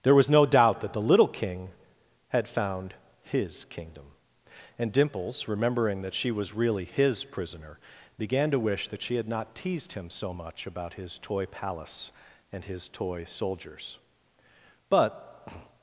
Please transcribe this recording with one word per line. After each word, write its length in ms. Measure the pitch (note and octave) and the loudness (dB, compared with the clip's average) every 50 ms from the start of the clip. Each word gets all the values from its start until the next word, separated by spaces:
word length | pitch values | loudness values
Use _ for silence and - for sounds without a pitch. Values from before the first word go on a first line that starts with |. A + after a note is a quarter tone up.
| - | 8
There 120 | C3 C#3+ | 8 8
was 140 | C#3 C3 C#3+ | 8 8 8
no 160 | D3+ D3+ D3 | 8 8 8
doubt 360 | C3 C3+ C3 A#2 A2+ G2 - | 8 8 8 8 8 6 2
that 120 | - G2 - | -4 -4 -2
the 80 | G#2+ | -2
little 260 | G#2 A#2+ E3+ G#3+ G#3 | 4 6 6 6 6
King 420 | - - - A2+ F#2+ F2+ F#2 F#2 F2+ - _ _ _ _ _ _ _ _ _ _ _ | 4 2 -4 -4 -4 -4 -6 -10 -12 -14 _ _ _ _ _ _ _ _ _ _ _
had 180 | - B2 A2 | 0 0 0
found 480 | - - A#2+ G#2+ G2 F#2+ F#2 F#2+ F#2 - - _ _ _ _ | 0 -2 -2 -2 -2 -4 -6 -8 -10 -14 -16 _ _ _ _
his 440 | _ - - C3+ G#2 E2+ D#2 - - | _ -2 -2 -2 -2 -2 -6 -12 -12
kingdom; 480 | _ - - E2 D#2+ D2+ D2+ C#2 C#2+ - _ _ _ _ _ _ - - - - - _ - | _ -10 -12 -12 -12 -14 -18 -20 -20 -20 _ _ _ _ _ _ -20 -20 -20 -20 -20 _ -4
and 120 | A#2+ A2 | -4 2
Dimples, 560 | G2+ C3+ D3 D3+ - G2 F2+ G2+ B2+ - - | 4 2 2 2 0 -6 -6 -6 -6 -8 -4
remembering 540 | - G#2+ G2+ A2+ B2 B2 A#2+ A2+ G#2+ G2 F#2+ | -4 -2 0 0 0 2 2 0 0 0 -2
that 140 | F#2+ F#2 - | -6 -6 -6
she 160 | - - B2+ | -4 -2 -2
was 240 | A2 G#2 G2+ F2 G2+ | -2 -2 -4 -4 -2
really 300 | G#2+ A#2 A#2 A2 F#2+ F2+ | 0 0 0 0 -2 -4
his 380 | E2+ - - C#3 C#3 A#2 - - | -4 0 2 2 2 2 -2 -6
prisoner, 560 | - - - F2+ D#2+ - E2 D#2 D#2 D2+ - _ - - - - _ _ | -8 -8 -8 -6 -6 -8 -12 -14 -16 -18 -20 _ -20 -20 -20 -20 _ _
began 320 | - A2 G#2 B2+ C3+ D3 D#3 | -8 -4 0 0 0 2 2
to 80 | C#3+ C3 | 0 0
wish 280 | A2 A2 G2+ G2 - | 2 0 0 -2 -4
that 140 | - - G2+ | -8 -8 -10
she 140 | - - B2 | -6 -4 -2
had 120 | A#2+ A2 | -2 -2
not 260 | A2 A#2 A2+ A2 - - | -2 -4 -4 -6 -8 -12
teased 400 | - - F#3 F3+ D#3 - - - | -8 -6 -4 -4 -4 -6 -8 -8
him 160 | G#2 F2+ E2+ | -10 -10 -10
so 240 | - - - F#2+ | -10 -8 -8 -6
much 340 | F2 F2 E2 E2 - - - | -6 -8 -10 -12 -12 -10 -12
about 280 | G2 E2+ F#2 F2 E2+ - | -10 -8 -8 -8 -8 -8
his 260 | - F#2 F2 - - | -10 -10 -12 -12 -14
toy 260 | - - G#2+ G2 F#2+ | -8 -4 -2 -2 -2
palace 680 | - - - - G2 F2+ E2 D#2 - - - - - _ - - - - _ _ _ - | -4 -6 -8 -6 -6 -6 -6 -8 -12 -12 -12 -12 -14 _ -20 -20 -20 -20 _ _ _ -12
and 120 | F#2+ F2 | -10 -8
his 220 | G2+ F#2 F2+ - | -8 -8 -8 -8
toy 380 | - - - G#2 F#2 F2+ F2 E2 | -12 -8 -6 -4 -4 -4 -6 -8
soldiers. 760 | - - - A2 F#2+ F#2+ F2+ - D#2+ D#2 - - - - - _ _ _ _ _ _ _ _ _ _ _ _ _ _ _ _ _ _ | -10 -6 -4 -2 -2 -2 -4 -8 -16 -14 -14 -14 -14 -16 -18 _ _ _ _ _ _ _ _ _ _ _ _ _ _ _ _ _ _
But 760 | G3 F#3 B2 - - - - - - - - - - - - - _ _ | 4 6 6 4 0 -8 -18 -20 -20 -20 -18 -16 -16 -16 -18 -20 _ _